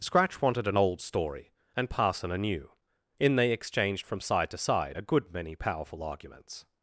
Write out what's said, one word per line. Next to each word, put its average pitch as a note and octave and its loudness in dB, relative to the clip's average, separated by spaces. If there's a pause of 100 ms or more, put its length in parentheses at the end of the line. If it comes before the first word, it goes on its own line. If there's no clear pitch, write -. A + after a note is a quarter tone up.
Scratch - 2
wanted A#2+ 2
an G2 4
old F#2+ 4
story D#2 -4 (260)
and B2+ -2
Parson F#2+ 0
a F2+ 0
new, F#2+ -2 (480)
in C#3 4
they B2 4
exchanged G2+ -2
from G2 -4
side F2 0
to F2+ -10
side D#2 0
a - -8
good - 0
many E2 -6
powerful D#2+ -6
arguments. - -12 (160)